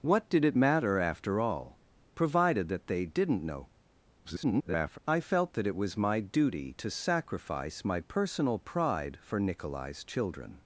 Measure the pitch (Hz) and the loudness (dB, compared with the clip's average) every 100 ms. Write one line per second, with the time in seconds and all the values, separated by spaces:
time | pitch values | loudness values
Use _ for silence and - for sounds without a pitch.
0 | 147 208 - 170 147 123 135 156 113 98 | 4 2 4 4 6 6 4 4 4 2
1 | 85 80 - 101 113 78 62 - _ _ | 2 0 -2 0 0 -2 -8 -18 _ _
2 | - - 165 170 175 120 85 90 - 90 | -20 -2 2 4 4 2 0 -4 -2 -2
3 | 90 175 185 101 80 71 65 _ _ _ | 0 0 2 0 0 -6 -10 _ _ _
4 | _ _ - - 139 151 - - 80 - | _ _ -10 -2 0 0 0 -2 -2 -6
5 | - 165 - 185 180 - 101 92 101 104 | -2 -2 2 0 0 -2 -2 0 -2 0
6 | 104 107 98 151 143 78 67 64 110 - | 0 0 0 2 2 0 -8 -8 -8 -4
7 | - 170 - 92 - 73 73 - 101 90 | -2 -2 -2 -8 -4 -6 -6 -6 -2 -4
8 | - 196 202 - 139 107 - 170 160 87 | -2 -2 -2 0 0 -2 -4 -2 0 -2
9 | 71 71 - 107 98 87 76 69 67 71 | -4 -10 -4 0 0 -2 -6 -6 -8 -10
10 | - 127 101 69 55 - | -8 -4 -4 -6 -14 -16